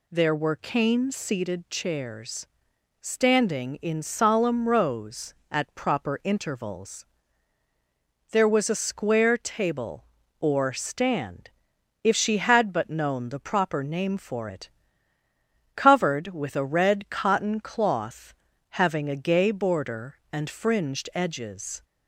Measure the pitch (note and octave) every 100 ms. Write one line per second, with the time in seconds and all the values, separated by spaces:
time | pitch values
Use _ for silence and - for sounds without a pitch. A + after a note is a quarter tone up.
0 | _ E3+ D#3+ D#3 D#3 D3+ - A#3+ A3+ A#3+
1 | C4 - - F#3+ F3+ F3 - - F#3 D3+
2 | B2 G#2+ A2+ - - _ _ _ _ _
3 | - - B3+ B3+ A3 C#3 B2+ D3 E3 D#3
4 | D3+ - G#3+ A3 A#3+ A#3+ A#3 A#3 E3 A#2
5 | G#2+ A#2 - _ _ D3 C#3+ - - D3
6 | - C#3 F#3+ G#3 - B2+ A2 F2+ F#2+ -
7 | - _ _ _ _ _ _ _ _ _
8 | _ _ _ A3 A3 G#3+ G3+ G#3+ - -
9 | G#3 A3 A3+ A#3 - - F3+ C#3+ A2 D2
10 | _ _ _ _ D#3 C#3 C3 B2 - -
11 | B3+ A3 G2+ F2 - _ _ _ _ _
12 | A2+ - - G#3+ F3 A#3+ G#3+ F3 - D#3+
13 | D3 C3 A#2+ C#3 - G#3 F#3 D3+ C#3 E3
14 | G3 G3 - A#2+ G#2+ F#2+ - _ _ _
15 | _ _ _ _ _ _ _ - C4+ C#4
16 | D#3+ C#3 F#3 F3 C#3+ D3 C3+ E3 F#3+ G3+
17 | - - G3+ F#3+ G#3 G#3+ - - G3+ B2
18 | G#2+ - - _ _ _ _ - F3+ D#3
19 | D3 C#3 D3 E3+ G3 G3 G3 E3+ C3 A2+
20 | B2 - _ D3+ D3+ - A3+ A3+ D3 C3+
21 | - F3 F3+ D#3 A2 F#2+ - - _ _